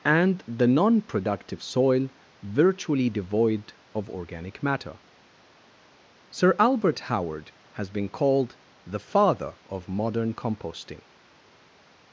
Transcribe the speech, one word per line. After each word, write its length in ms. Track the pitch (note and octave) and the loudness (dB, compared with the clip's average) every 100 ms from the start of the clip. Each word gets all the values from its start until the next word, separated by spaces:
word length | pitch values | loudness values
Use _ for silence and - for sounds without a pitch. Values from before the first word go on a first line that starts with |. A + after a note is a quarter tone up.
And 400 | D3 D#3+ F#3 F#3 - | 4 4 4 0 -6
the 200 | A#2+ B2 | 2 4
non 340 | C3+ G#3 A3+ | 6 4 2
productive 600 | - G#2 G2 G2+ - - | 2 -2 -2 -4 -6 -12
soil 460 | - C3 C3 C3 C3 - _ _ | -4 2 4 2 -2 -10 _ _
virtually 680 | G2+ G#2+ F3+ F#3 - C#3 B2 | -4 4 4 2 -2 0 0
devoid 640 | G#2 F#2 G#2 A2+ A2 G#2+ - _ | -2 -2 2 2 0 -6 -20 _
of 160 | G#2+ G2+ | -8 -8
organic 540 | F#2 E2+ E2+ F2+ - | -10 -10 -10 -12 -6
matter. 360 | C#3 C#3 - D#2 _ _ _ _ _ _ _ _ _ _ _ _ _ | -4 -4 -8 -16 _ _ _ _ _ _ _ _ _ _ _ _ _
Sir 260 | - F3+ F#3+ | 2 2 4
Albert 420 | A3+ C4 F#3+ D3+ | 2 4 0 -2
Howard 520 | - A2 F2 D#2 D#2 _ _ | -4 -2 -2 -6 -12 _ _
has 180 | - F#2+ | -8 -6
been 180 | G#2+ G2+ | -4 -6
called 480 | - C#3 C3+ B2 - _ _ - | 0 2 2 0 -8 _ _ -10
the 140 | G2+ | -10
'father 560 | - G3 G3+ G#2 C#2+ - - | -2 2 2 2 -6 -12 -12
of 220 | G2 F#2 | -10 -6
modern 460 | G2 A2+ A2+ A2+ | -4 -2 -2 -4
composting.' 760 | A2 A#2+ G#2+ E2 - - D2+ _ _ _ _ _ _ _ _ _ _ _ | -4 -6 -4 -8 -12 -16 -16 _ _ _ _ _ _ _ _ _ _ _